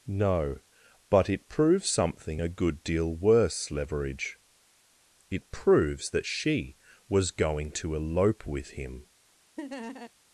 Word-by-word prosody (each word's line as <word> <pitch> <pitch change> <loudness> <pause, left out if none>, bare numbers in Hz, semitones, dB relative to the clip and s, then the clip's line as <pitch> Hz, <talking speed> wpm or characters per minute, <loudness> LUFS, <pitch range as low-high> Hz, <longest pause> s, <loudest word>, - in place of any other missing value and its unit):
"No 90 -10 0 0.5
but 100 -1 +6
it 95 - -3
proves 170 +5 +3
something 80 0 0
a 85 0 -2
good 85 -3 -2
deal 80 0 -1
worse, 110 +6 +4
Leverage. 70 -2 -5 0.9
It - - -7
proves 70 -1 +3
that - - -2
she 65 - -1 0.3
was 95 -2 +2
going 75 -5 -2
to 80 -3 -4
elope 85 +8 0
with 70 -2 -7
him." 65 -3 -12
80 Hz, 115 wpm, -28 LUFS, 75-95 Hz, 0.9 s, but